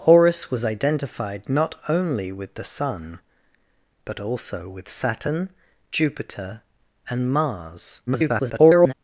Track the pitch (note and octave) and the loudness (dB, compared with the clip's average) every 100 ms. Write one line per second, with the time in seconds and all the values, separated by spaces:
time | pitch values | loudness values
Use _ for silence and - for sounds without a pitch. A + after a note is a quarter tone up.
0 | - E3+ E3+ E3+ - A#2+ A2+ G#2+ C#3+ D3+ | 8 8 8 2 -6 -4 -2 0 0 0
1 | C3+ - G#2 G2+ - C#3 D#3+ - - E3+ | -4 -6 -8 -6 -4 -2 -2 -4 -4 -2
2 | F3+ A#2+ F#2+ F#2+ G2 - - - C#3+ F#2+ | 0 -4 -4 -8 -10 -8 -6 -4 -4 -4
3 | D#2+ E2+ _ _ _ _ _ _ _ _ | -10 -16 _ _ _ _ _ _ _ _
4 | - - G#2 B2 - F2+ F2+ F#2+ - - | -12 -8 -6 -4 -6 -8 -10 -12 -6 -2
5 | B2 A2+ - D#3+ F#3 _ _ _ _ - | -2 -4 -4 -4 -6 _ _ _ _ -2
6 | D#3 - B2 - F#2+ A2 _ _ _ _ | -2 -2 -12 -10 -12 -14 _ _ _ _
7 | - B2 B2+ C#3+ D#3 F#2+ E2 F2 - - | -8 -4 0 0 0 -4 -12 -14 -14 -10
8 | - B2 D#3 A2 B2 - D#3+ F3 E3+ - | -6 -2 0 0 -2 6 8 8 6 4